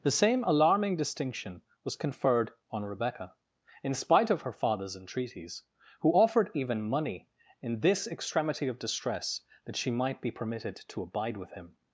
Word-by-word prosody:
The 140 - +3
same 235 - +5
alarming 185 +5 +5
distinction 130 - -4 0.2
was - - -4
conferred 125 -4 +1 0.2
on 110 -2 -4
Rebecca, 100 -2 -5 0.5
in 135 0 -1
spite 165 - +5
of 195 - +2
her 130 - -6
father's 95 -2 -1
entreaties, 95 -2 -7 0.4
who 155 - +4
offered 220 +2 +6
even 120 -7 -2
money, 140 -10 -2 0.3
in 115 -2 -4
this 195 +4 +4
extremity 155 - -1
of 125 -1 -4
distress, - - -2 0.2
that - - -9
she 130 - 0
might 130 +2 -1
be 120 - -2
permitted 115 -1 -6
to - - -7
abide 115 0 -4
with 95 -2 -11
him. 85 -3 -15
130 Hz, 160 wpm, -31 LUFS, 110-155 Hz, 0.5 s, offered